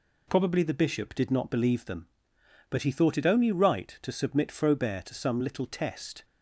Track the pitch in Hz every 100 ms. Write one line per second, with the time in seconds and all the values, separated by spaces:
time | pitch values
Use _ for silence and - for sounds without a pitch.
0 | _ _ _ 185 185 180 156 139 160 -
1 | 104 - 127 127 - 120 123 120 - 85
2 | 80 _ _ _ _ _ _ 127 143 135
3 | 165 147 151 233 233 180 151 120 - -
4 | - - 131 143 - - 151 143 120 95
5 | - - 139 120 131 - 127 - 143 -
6 | - - _ _